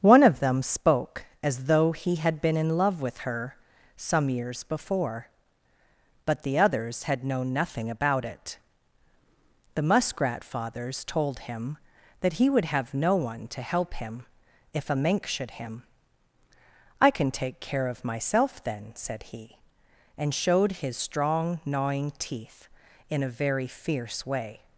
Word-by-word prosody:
One 240 +8 +12
of 165 - +8
them 130 -1 +2
spoke - - +2 0.2
as 130 -3 -1
though 160 +2 +6
he 165 +2 -1
had 160 -2 0
been 160 -1 +3
in 160 +1 +1
love 185 -2 +2
with 125 -3 -4
her 120 +1 -5 0.4
some 150 -5 +1
years 120 -1 -4
before, 155 - -3 1.0
but 155 -1 +1
the 140 +1 -2
others 120 - +3
had 140 -5 -1
known 130 -1 -2
nothing 140 -6 -2
about 130 +3 +1
it. 115 - -10 1.2
The 155 - 0
Muskrat 150 - +3
fathers 120 +3 -6
told 145 -5 -2
him 120 +5 -7 0.4
that 185 -2 +2
he 250 +11 +5
would 245 -8 +4
have 140 -3 -2
no 170 +8 +3
one 115 -10 -3
to 130 - -8
help 175 +8 -1
him 115 +1 -9 0.5
if 155 -1 -4
a 145 - +2
Mink 165 +9 +1
should 130 -4 -3
him. 115 +1 -11 1.2
"I 275 - +9
can 150 - 0
take 130 0 -5
care 135 -2 -2
of 125 0 -7
myself 210 - +1
then," 110 0 -7
said 110 -2 -7
he, 110 0 -15 0.6
and 145 -1 -1
showed 185 +5 +3
his 130 -5 -4
strong 160 +6 0
gnawing 140 0 -1
teeth 115 -6 -8 0.4
in 145 -3 0
a 125 -3 -6
very 135 -1 0
fierce 125 -3 -5
way. 125 -5 -5
140 Hz, 155 wpm, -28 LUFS, 125-160 Hz, 1.2 s, One